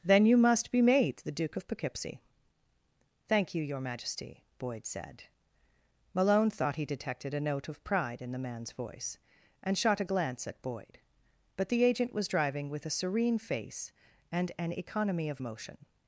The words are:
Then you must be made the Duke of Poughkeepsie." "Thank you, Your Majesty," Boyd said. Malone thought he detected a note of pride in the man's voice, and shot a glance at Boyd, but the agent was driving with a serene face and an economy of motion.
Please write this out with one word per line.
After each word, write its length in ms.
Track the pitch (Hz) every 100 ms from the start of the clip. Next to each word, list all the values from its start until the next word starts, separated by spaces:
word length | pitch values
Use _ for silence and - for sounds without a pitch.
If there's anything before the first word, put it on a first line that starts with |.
Then 220 | 170 196
you 100 | 214
must 360 | 240 233 247 -
be 100 | 247
made 380 | 240 269 165 -
the 120 | -
Duke 240 | 147 160
of 120 | 196 -
Poughkeepsie." 540 | - 147 - - - _ _ _ _ _ _ _ _ _ _ -
"Thank 260 | 214 185
you, 80 | 170
Your 200 | 147 139
Majesty," 600 | 131 120 - - - - _ _
Boyd 300 | 127 113 -
said. 380 | - - - - _ _ _ _ _ _ _ _
Malone 340 | 185 196 208 220
thought 260 | - 156
he 100 | 147
detected 500 | 147 143 - 127 139
a 120 | 143 147
note 220 | 139 -
of 140 | 147
pride 360 | - 196 127 120
in 120 | 123
the 80 | 127
man's 320 | 127 117 117
voice, 480 | - 117 - - - _ _ _ _
and 160 | 190 196
shot 240 | 233 202
a 40 |
glance 420 | 185 190 147 127 -
at 140 | -
Boyd, 360 | 131 113 - - _ _ _ _ _
but 140 | - 190
the 140 | 240
agent 300 | 247 240 247
was 140 | - 196
driving 400 | 175 147 143 143
with 200 | 147 151
a 100 | -
serene 400 | 185 214 233 226
face 540 | - 127 - - - _ _ _ _
and 200 | 175 180 -
an 140 | 170
economy 580 | 170 - 214 208 175 156
of 100 | 135
motion. 480 | 123 110 - - - _